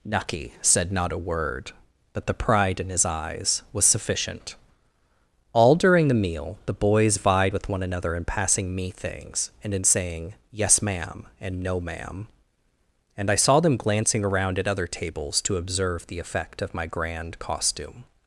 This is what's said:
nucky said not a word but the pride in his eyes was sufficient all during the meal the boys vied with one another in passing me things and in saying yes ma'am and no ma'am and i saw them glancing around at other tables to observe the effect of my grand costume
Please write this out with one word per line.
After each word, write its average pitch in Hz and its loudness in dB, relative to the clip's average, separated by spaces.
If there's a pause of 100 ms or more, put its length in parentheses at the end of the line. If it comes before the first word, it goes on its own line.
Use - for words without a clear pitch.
nucky 90 -6
said 90 2
not 90 -2
a 82 -6
word 80 -6 (400)
but - -6
the 98 -2
pride 101 2
in 95 -4
his 92 2
eyes 82 -4 (100)
was 101 2
sufficient - 0 (1000)
all 117 8
during 175 6
the 131 4
meal 85 -2
the - -2
boys 107 4
vied 95 4
with 98 -4
one 95 -2
another 90 -4
in 85 -4
passing 95 -2
me 95 -6
things - -8 (140)
and 104 -2
in 95 -2
saying 90 0 (160)
yes 104 2
ma'am 98 -4 (140)
and 92 -6
no 92 0
ma'am 87 -8 (880)
and 101 -2
i 104 4
saw 135 6
them 160 4
glancing 107 0
around 95 0
at 95 0
other 92 -2
tables 78 -4
to 101 0
observe 90 -2
the 85 -10
effect - -6
of 95 -6
my 82 -4
grand 82 -6
costume - -6 (220)